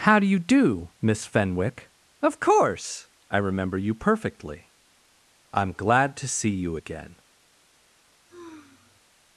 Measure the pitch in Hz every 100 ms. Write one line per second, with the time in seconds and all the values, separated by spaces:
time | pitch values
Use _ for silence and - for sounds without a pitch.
0 | - 214 202 190 170 269 196 92 85 _
1 | 113 104 - - 98 90 98 - - _
2 | _ _ 311 - - 427 139 90 - -
3 | - _ _ 101 98 95 92 95 104 110
4 | 202 220 - - 78 73 _ _ _ _
5 | _ _ _ _ _ 104 95 87 101 123
6 | 139 139 131 - 110 98 87 80 - 80
7 | 80 90 _ _ _ _ _ _ _ _
8 | _ _ _ 349 339 311 285 262 240 _
9 | _ _ _